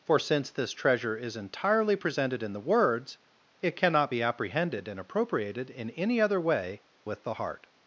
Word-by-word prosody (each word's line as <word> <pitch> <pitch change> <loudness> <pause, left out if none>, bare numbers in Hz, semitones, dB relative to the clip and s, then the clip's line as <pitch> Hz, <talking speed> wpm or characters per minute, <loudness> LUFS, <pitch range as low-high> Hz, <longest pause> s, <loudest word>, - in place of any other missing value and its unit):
For - - +4
since 145 -4 0
this 125 -7 -3
treasure 120 -3 +2
is 115 0 -7
entirely 200 - +2
presented 140 -9 -1
in 110 -2 -5
the 105 - -7
words, 140 - +2 0.4
it 175 -4 -1
cannot 150 -6 +4
be 120 -2 -1
apprehended 145 +7 -1
and 100 -3 -9
appropriated 125 - -3
in 120 -4 -9
any 220 - +1
other 205 -3 +4
way 160 - -1 0.2
with - - -7
the - - -4
heart. - - -7
135 Hz, 175 wpm, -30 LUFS, 115-180 Hz, 0.4 s, For